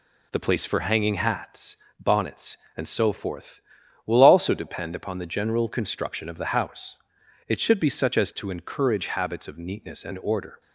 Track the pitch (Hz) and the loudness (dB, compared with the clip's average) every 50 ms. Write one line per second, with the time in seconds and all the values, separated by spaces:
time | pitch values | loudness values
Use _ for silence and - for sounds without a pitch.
0 | _ _ _ _ _ _ - 92 - - 92 85 - - - 95 82 95 110 110 | _ _ _ _ _ _ -6 -4 0 2 2 2 2 0 0 -2 0 0 0 2
1 | 104 107 101 92 90 113 101 92 - - - - - - - _ _ _ _ _ | 2 0 0 0 -2 -2 -2 -2 -8 -14 -14 -12 -12 -12 -12 _ _ _ _ _
2 | - - 104 104 95 76 - - - - - _ _ _ _ - 80 - - - | 2 2 2 2 2 -4 -8 -10 -12 -12 -12 _ _ _ _ -8 -6 -4 0 0
3 | 113 110 98 - - 90 76 71 - - - - _ _ - _ _ _ _ _ | 0 0 0 -2 -6 -6 -6 -6 -12 -18 -20 -20 _ _ -20 _ _ _ _ _
4 | _ - 113 123 131 143 175 180 - - 98 - 85 - - - 87 82 85 90 | _ 2 6 10 10 10 10 8 6 2 0 0 -2 -8 -6 -8 -8 -6 -8 -8
5 | - 98 92 90 90 85 - 104 104 110 113 117 117 113 - 127 107 - - - | -6 -6 -6 -6 -6 -4 -4 -2 -2 0 0 0 -2 -2 -2 -4 -4 -4 -4 -6
6 | - - - - 80 82 85 87 82 - - 123 101 - - - - - - _ | -6 -6 -6 -8 -10 -10 -8 -6 -6 -2 0 -2 -2 -2 -8 -12 -12 -12 -14 _
7 | _ _ _ _ _ _ _ _ _ - 117 - - - 226 190 175 143 - - | _ _ _ _ _ _ _ _ _ -4 -2 -2 4 2 4 4 4 0 2 2
8 | 139 123 - 113 104 - - - - 98 92 85 _ - - - 139 127 110 98 | 0 2 2 2 0 2 -2 -4 -6 -6 -6 -6 _ -10 -4 0 2 2 2 0
9 | 90 - - 95 92 90 87 85 - - 73 82 85 90 98 104 _ 90 73 - | -2 -4 -4 -4 -2 -4 -4 -8 -8 -10 -10 -8 -6 -6 -8 -8 _ -12 -12 -10
10 | - 98 98 92 92 101 110 101 82 80 - - _ _ | -10 -8 -10 -6 -2 -2 -2 -2 -4 -8 -18 -20 _ _